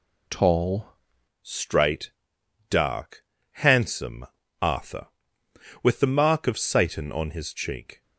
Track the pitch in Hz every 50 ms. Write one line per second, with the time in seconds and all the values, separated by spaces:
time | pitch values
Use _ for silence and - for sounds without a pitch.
0 | _ _ _ _ _ _ - - 104 90 85 85 85 90 92 107 110 - _ _
1 | _ _ _ _ _ _ _ _ _ - - - - _ - 78 76 76 78 -
2 | - - _ _ _ _ _ _ _ _ _ _ _ _ - 85 78 69 57 53
3 | 60 _ - - _ _ _ _ _ _ _ - - 147 131 127 110 - - -
4 | 67 60 57 58 62 - _ _ _ _ _ _ - 82 69 - - - - -
5 | - _ _ _ _ _ _ _ _ _ _ - - - - - - 123 117 -
6 | - 131 135 147 151 156 160 147 - 123 110 - - - - 120 92 80 - 82
7 | 73 76 - 76 80 80 82 85 78 - - - - - 69 60 - - - _
8 | _ _ _